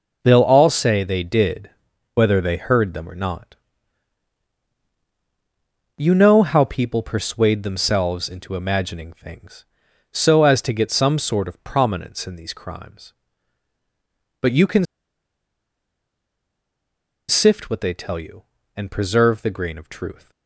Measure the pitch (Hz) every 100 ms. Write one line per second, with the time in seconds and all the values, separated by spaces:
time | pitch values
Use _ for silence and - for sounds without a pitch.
0 | _ _ 123 123 98 135 156 - 123 104
1 | 95 95 87 113 95 - - _ _ _
2 | _ - 110 98 87 85 - 123 101 85
3 | 82 87 95 85 - _ _ _ _ _
4 | _ _ _ _ _ _ _ _ _ _
5 | _ _ _ _ _ _ _ _ _ -
6 | 151 185 208 214 160 156 135 - 120 117
7 | - 110 - - 110 107 101 95 - 101
8 | 90 90 - 92 - 92 92 98 92 82
9 | 82 - 85 82 - - _ _ _ _
10 | _ - - 156 151 131 - 110 107 -
11 | 135 151 - 104 92 - - 139 123 92
12 | 82 - - 87 82 - - 85 - _
13 | - _ _ _ _ _ _ _ _ _
14 | _ _ _ _ 131 127 190 208 175 _
15 | _ _ _ _ _ _ _ _ _ _
16 | _ _ _ _ _ _ _ _ _ _
17 | _ _ - - 214 208 - 113 90 87
18 | - 85 80 82 _ _ _ - 98 -
19 | 95 110 117 110 113 95 87 80 - -
20 | 90 - _ _